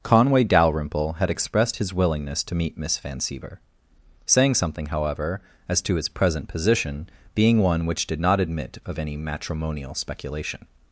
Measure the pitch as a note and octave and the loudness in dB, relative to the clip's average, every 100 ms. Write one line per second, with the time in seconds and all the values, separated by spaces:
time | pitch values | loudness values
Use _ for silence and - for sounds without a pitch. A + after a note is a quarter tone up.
0 | - A2+ C3 C3+ A2+ F2 E2 D#2 D2+ D2+ | 4 4 6 4 6 6 6 2 -4 -2
1 | D#2 D#2 F2+ - - G#2 A#2 - G2 F2+ | -4 -2 -2 -2 -2 0 0 -2 -4 2
2 | F2+ D#2 C#2+ C#2+ - E2+ D#2+ - D2 - | 2 0 -4 -6 -4 -2 -2 -4 -6 -6
3 | - C2 - C2+ - - _ _ _ _ | -6 -8 -8 -8 -12 -16 _ _ _ _
4 | _ _ - - C3+ C3 E2 D2+ D2+ D#2 | _ _ 2 4 4 4 0 -2 -4 -2
5 | D2+ D2 D#2 F#2+ - _ - F2+ - F2 | -2 -2 -2 -4 -8 _ -4 -2 0 -2
6 | - - F#2 D#2 - E2 F2 A#2 D2+ C#2+ | -2 0 0 0 -6 -2 2 2 0 -6
7 | - - - - A2 A2+ F#2 E2 E2 E2 | -10 -16 -6 2 4 6 4 2 0 -2
8 | - D#2+ F2 G2 F2+ D#2+ C2+ - - D#2+ | -4 0 2 2 2 -2 -6 -10 -8 -6
9 | D2+ D2 D#2 D2+ - D#2+ D#2+ D2+ C2+ C2 | -6 -6 -6 -6 -6 -4 -2 -4 -6 -10
10 | - C#2+ C#2 D2+ - - - _ _ | -8 -8 -6 -6 -8 -10 -16 _ _